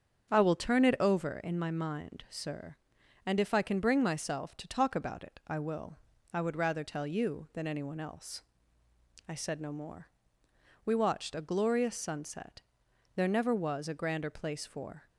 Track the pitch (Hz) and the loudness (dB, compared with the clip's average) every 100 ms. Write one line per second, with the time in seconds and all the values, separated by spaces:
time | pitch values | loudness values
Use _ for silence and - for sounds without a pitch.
0 | _ _ _ 214 190 170 - 247 254 247 | _ _ _ 6 8 4 4 6 6 6
1 | 196 190 156 - - 175 165 165 160 147 | 4 4 2 -4 -4 -2 -2 -2 -2 -4
2 | 170 - - - - - 165 151 _ _ | -8 -14 -14 -10 -8 -8 -12 -18 _ _
3 | _ _ - 196 202 220 196 196 220 269 | _ _ 0 2 4 2 2 2 4 4
4 | 226 156 - 139 - - - - 262 165 | 4 2 -2 -4 -6 -12 -8 0 2 2
5 | 127 - - - - 156 151 151 - 156 | -4 -8 -12 -16 -6 -4 -4 -6 -8 -16
6 | _ _ _ 175 170 156 165 156 147 151 | _ _ _ -2 -2 0 0 0 -4 -6
7 | 147 185 233 151 160 165 160 147 139 156 | -2 0 0 -2 -10 -6 -4 -4 -6 -8
8 | 156 160 - - _ _ _ _ _ _ | -10 -10 -14 -14 _ _ _ _ _ _
9 | _ - - 156 - 151 151 147 151 - | _ -20 -12 -8 -6 -6 -6 -6 -8 -12
10 | 165 _ _ _ _ _ _ _ - 226 | -18 _ _ _ _ _ _ _ 0 2
11 | 214 - - 160 151 180 220 233 240 - | 2 0 -6 -8 -2 2 4 4 2 -2
12 | - 151 151 - - - _ _ _ _ | -6 -6 -8 -12 -12 -18 _ _ _ _
13 | _ - 185 214 240 226 160 143 151 147 | _ 0 2 4 2 2 0 -2 -4 -2
14 | 165 160 151 - 160 151 - 147 127 151 | -2 0 -4 -6 -6 -6 -8 -10 -10 -12
15 | _ | _